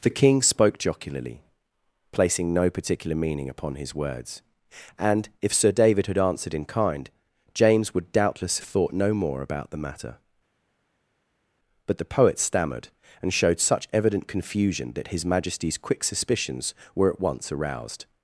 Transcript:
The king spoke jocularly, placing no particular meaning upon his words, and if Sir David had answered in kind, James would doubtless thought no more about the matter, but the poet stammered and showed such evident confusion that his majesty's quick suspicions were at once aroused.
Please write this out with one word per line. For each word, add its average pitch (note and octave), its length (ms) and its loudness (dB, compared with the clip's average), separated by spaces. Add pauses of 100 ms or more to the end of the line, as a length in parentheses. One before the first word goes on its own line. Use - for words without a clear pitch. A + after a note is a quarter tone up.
The - 80 2
king C3+ 320 4
spoke - 380 4
jocularly, C2+ 600 -6 (680)
placing F2 420 2
no F2 180 4
particular E2 440 -4
meaning D#2 320 -2
upon C#2 280 -8
his C2+ 180 -10
words, C#2 480 -8 (560)
and G#2+ 320 0 (140)
if G#2 100 0
Sir - 180 4
David A2 360 4
had F#2+ 100 -2
answered F2+ 380 -2
in D2+ 100 -4
kind, D#2 460 -4 (420)
James A2 400 4
would F2 180 -4
doubtless G2+ 500 0
thought - 320 -2
no G2 180 0
more D2+ 300 -2
about C#2+ 280 -8
the D#2 120 -8
matter, C#2 340 -10 (1700)
but G#2 100 -2
the - 80 -6
poet A#2 320 4
stammered D2 520 -2 (340)
and F#2 100 0
showed - 260 4
such - 320 0
evident G#2 360 2
confusion F2+ 680 -2
that - 140 -8
his E2+ 180 -6
majesty's F2+ 520 -2
quick - 260 -2
suspicions - 720 -4 (180)
were F#2+ 180 4
at - 80 -8
once D2+ 320 -4
aroused. C#2 540 -8 (180)